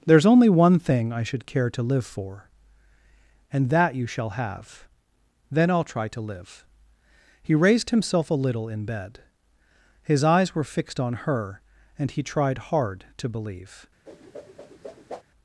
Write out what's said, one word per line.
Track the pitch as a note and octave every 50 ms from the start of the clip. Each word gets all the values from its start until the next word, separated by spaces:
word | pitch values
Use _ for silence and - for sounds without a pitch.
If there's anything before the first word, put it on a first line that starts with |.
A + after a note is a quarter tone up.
| _
'There's | D#3+ D#3+ D#3 D3
only | G#3 B3 B3 A#3+ A3+
one | F#3 E3 E3+ F3 F3+ E3+
thing | - - C3+ A#2+ A2+ A#2 A#2
I | A#2 A2+
should | - - A#2+ -
care | - - C#3 B2 A#2+
to | - - A#2+
live | A#2+ C3+ C3 -
for.' | - - G2+ G2 F#2+ F#2+ G2 - _ _ _ _ _ _ _ _ _ _ _ _ _ _ _ _ _ _ _ _ _ -
'And | C3+ C#3 A#2+
that | D#3 E3 F3 E3 B2+
you | C3 A#2+
shall | A2+ - - A#2 A2
have.' | G2+ A#2+ B2 G2+ F#2+ F#2 - - - - - _ _ _ _ _ _ _ _ _ _ _ _ _
'Then | C3+ D#3 E3 F3
I'll | F3+ E3+ -
try | - - B2 A2
to | G#2+ - A#2+
live.' | G#2+ G#2+ G2+ F2+ F#2 - - - _ _ _ _ _ _ _ _ _ _ _ _ _ _ _ _ _
He | - D#3
raised | D3+ E3+ G3 A#3 A#3 - -
himself | A#3+ A3+ F#3 - - F3 D#3 -
a | E3 C#3
little | C3+ C3 B2 A2+ A2
in | A2+ A2 G#2+ G#2
bed. | G#2+ A2+ G#2 F#2 G2 - - _ _ _ _ _ _ _ _ _ _ _ _ _ _ _ _
His | _ - D3+ C#3 D3
eyes | D#3 E3 F#3 F#3+ F3 -
were | E3 C#3+
fixed | - - F3 D#3 - - -
on | B2+ A#2+ B2
her | A2+ - E3+ C#3 A#2 G#2+ F#2+ G2 - _ _ _ _ _ _ _
and | - D3 C3
he | - D#3 C3
tried | - - D#3 C#3+ C3+ C3
hard | A2+ - - E3+ D#3 B2+ G2+ F#2+ F#2 - - _
to | - - B2
believe. | A2 A2+ G#2+ G#2+ F#2+ F2+ F#2 G2 - - - _ _ _ _ - - _ - - _ - - - - - - - - - - - - - - _ - - _ _ _ _